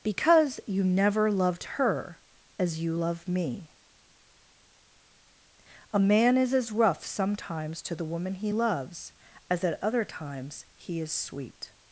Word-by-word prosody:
"Because 305 - +4
you 195 -2 -1
never 205 +3 +3
loved 180 -3 +1
her 215 -9 -1 0.4
as 170 -3 -1
you 165 0 -2
love 170 +1 -3
me. 180 -2 -3 2.2
A 205 - +2
man 220 +6 +6
is 260 0 +2
as 245 -4 +1
rough 215 -7 +3
sometimes 165 -6 -4
to 170 - -5
the 165 - -5
woman 175 +4 -4
he 210 +2 -3
loves 205 - -2 0.4
as 180 +1 0
at 170 -3 -1
other 225 +2 +1
times 140 -5 -10
he 170 -2 -7
is 160 0 -5
sweet." 135 -6 -5
185 Hz, 135 wpm, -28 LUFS, 165-215 Hz, 2.2 s, man